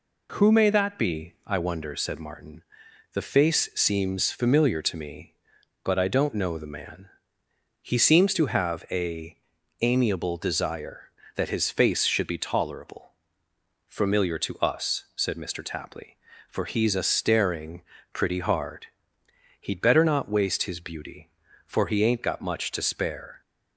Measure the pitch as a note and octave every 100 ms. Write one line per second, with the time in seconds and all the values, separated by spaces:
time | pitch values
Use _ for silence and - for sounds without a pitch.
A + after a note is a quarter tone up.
0 | _ _ _ - G#3 A3 G#3+ G#3 G3+ -
1 | G2+ D#2+ E2+ _ - G2 F2 E2 D#2 C#2+
2 | - D2+ D#2 D2 D#2 D#2 _ - - -
3 | _ G2+ - C#3 D#3 - - - - G2+
4 | F#2+ F#2+ - - A#2+ D3 D3 D#2+ - E2
5 | D2 D#2 D#2 _ _ _ _ _ - F#2
6 | F#2+ C3 D3 G#2+ F#2 D#2+ D2+ D2 D2 E2+
7 | F#2+ _ _ _ _ _ _ _ - B2
8 | - D#3+ F#3+ - G#2 G#2 F2 E2 - F#2
9 | F2 E2 D#2+ _ _ _ _ _ A#2+ B2+
10 | A#2+ F#2 F2 E2+ F#2+ E2 E2+ D#2+ D2 -
11 | - _ - - E2+ F#2+ - - B2 F2
12 | - - F2+ F2 - A2 D#2 C#2+ C#2+ -
13 | - _ _ _ _ _ _ _ _ -
14 | G2+ G#2 F#2 D#2+ - F2 D#2+ - - -
15 | - - - E2 D2+ - D#2+ - - -
16 | - _ _ - - - F2+ A2+ A2 F#2+
17 | E2+ - - A2+ F#2+ E2 D#2 E2+ _ -
18 | _ - F#2 F2+ F#2 E2+ D2 - - _
19 | _ _ _ _ _ _ - F#2 A#2 C#3+
20 | E3 D3 A2+ G#2 G2 - - E2+ E2 D#2+
21 | D2 D2+ - _ _ - _ - G2+ G#2+
22 | A2 A#2+ F2 - F#2 E2 - - - -
23 | E2+ D2 - - _ _ _